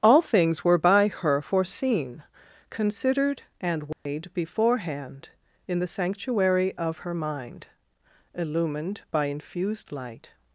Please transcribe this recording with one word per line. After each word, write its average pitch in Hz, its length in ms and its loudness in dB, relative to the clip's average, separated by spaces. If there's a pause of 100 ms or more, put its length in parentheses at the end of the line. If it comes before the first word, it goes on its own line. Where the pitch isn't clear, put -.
All 262 200 8
things 165 400 2
were 175 160 4
by 202 300 4
Her 147 340 0
foreseen, 185 840 -2 (460)
considered 262 720 0 (180)
and 156 300 -2
weighed 147 440 -8
beforehand 165 920 -2 (400)
in 175 120 -2
the 175 120 -2
sanctuary 185 880 0
of 165 240 -4
her 175 140 -6
mind, 151 540 -6 (680)
illumined 160 760 -4
by 147 160 0
infused 175 680 -6
light. 127 380 -10 (220)